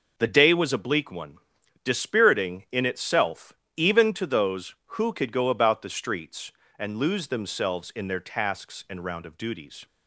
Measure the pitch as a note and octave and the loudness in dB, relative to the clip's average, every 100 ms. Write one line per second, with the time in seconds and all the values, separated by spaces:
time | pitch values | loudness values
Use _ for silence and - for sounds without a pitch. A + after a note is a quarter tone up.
0 | _ _ A2+ C#3 D#3 E3+ D#3 A#2+ A#2 D3 | _ _ 4 6 6 6 2 -2 0 -2
1 | C#3+ F2 D2+ D#2 _ _ _ _ B2+ B2 | -2 -10 -10 -16 _ _ _ _ -4 -4
2 | - A3 A3+ A2+ F#2 F2+ - B2+ B2+ - | 0 6 6 6 -2 -6 -4 -2 -2 -4
3 | - E3+ F2 D#2+ - _ _ - E3+ G#3+ | 0 2 2 -2 -18 _ _ 0 4 4
4 | A3 F#3+ D3 A#2+ G2 F#2 - - _ - | 4 0 0 2 2 -2 -10 -18 _ -4
5 | A3+ - B2+ B2+ B2+ A2+ A2+ A2 G2 - | -4 -2 -2 0 0 4 2 2 -4 -10
6 | - F#2+ E2 - - _ _ - G#2 G#2+ | -6 -6 -8 -14 -16 _ _ -10 -8 -2
7 | D3+ G3+ D3 A#2+ G2 - G2+ F2+ - A2+ | -2 -2 -4 -6 -6 -2 -2 -2 -8 -8
8 | F#2+ F#2 - - G#2 F#2+ - - - F#2 | -6 -6 -6 -4 -2 -4 -10 -18 -12 -8
9 | F2+ E2+ D#2+ D2+ A2+ F#2+ C#2+ - - _ | -8 -8 -12 -8 -8 -8 -12 -20 -20 _